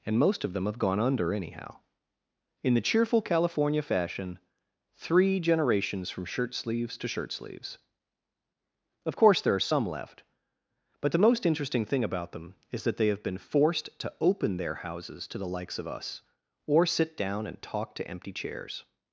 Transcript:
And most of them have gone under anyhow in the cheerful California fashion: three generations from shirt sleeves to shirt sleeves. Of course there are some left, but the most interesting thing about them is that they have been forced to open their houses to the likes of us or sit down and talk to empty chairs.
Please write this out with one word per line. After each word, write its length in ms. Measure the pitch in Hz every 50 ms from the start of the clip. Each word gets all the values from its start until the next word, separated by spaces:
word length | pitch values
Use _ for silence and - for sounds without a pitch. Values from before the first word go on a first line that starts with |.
| _
And 120 | 113 107
most 260 | 117 139 185 208 - -
of 100 | 98 90
them 120 | 98 95
have 140 | 104 104 117
gone 200 | 113 95 95 101
under 340 | 113 131 143 110 90 85 98
anyhow 460 | 104 90 - - - - - - - _ _ _ _ _ _ _ _ _ _ _ _ _ _ _ _ -
in 100 | 131 123
the 80 | 117
cheerful 400 | 107 - - 220 233 - - 226
California 640 | 208 - 170 165 170 170 - 151 147 147 151 151 143
fashion: 560 | - 110 92 87 85 - - 95 92 90 - _ _ _ _ _ _ _ _ _ _ _
three 460 | _ - - 165 180 190 196 190 190
generations 720 | 160 165 165 160 151 127 110 101 98 - - 95 90 -
from 160 | - - 90
shirt 300 | - - - 123 123 -
sleeves 420 | - - 120 113 117 117 113 -
to 100 | - -
shirt 240 | 117 - 87 73 -
sleeves. 460 | - - 55 52 50 50 - - - - _ _ _ _ _ _ _ _ _ _ _ _ _ _ _ _ _ _ _ _ _ _ _ _ _
Of 100 | 160 139
course 260 | - 226 208 190 -
there 140 | - 123 101
are 140 | 95 -
some 200 | - 156 143 117
left, 360 | 90 78 67 - - - - _ _ _ _ _ _ _ _ _ _ _ _ _ _ _ _
but 100 | - 147
the 140 | - 165 196
most 200 | 226 254 - -
interesting 400 | 175 156 - 147 - - 120 107
thing 180 | - 139 131 117
about 280 | 92 95 90 87 -
them 240 | - 82 82 87 - _ _ _
is 140 | - 113 -
that 120 | 123 110
they 120 | - 110 107
have 140 | 104 98 -
been 140 | 101 92
forced 520 | 92 - _ - 147 147 160 170 - - - _ _
to 140 | - - - _
open 360 | 160 175 202 - 151 110 95
their 180 | 87 87 78 78
houses 520 | - - 85 85 87 90 - 76 87 - -
to 100 | - 104
the 80 | 98
likes 320 | 90 92 90 90 - - -
of 80 | 85
us 340 | 80 67 53 - - - - _ _ _ _ _ _ _ _ _
or 220 | - 147 160 175
sit 300 | 170 - - 160 160 -
down 280 | - 98 95 101 107 110
and 160 | 90 80 -
talk 340 | - - - 104 110 - _
to 120 | - -
empty 240 | - 90 87 - 101
chairs. 540 | 92 - - 80 73 57 50 - - - - _ _ _ _ _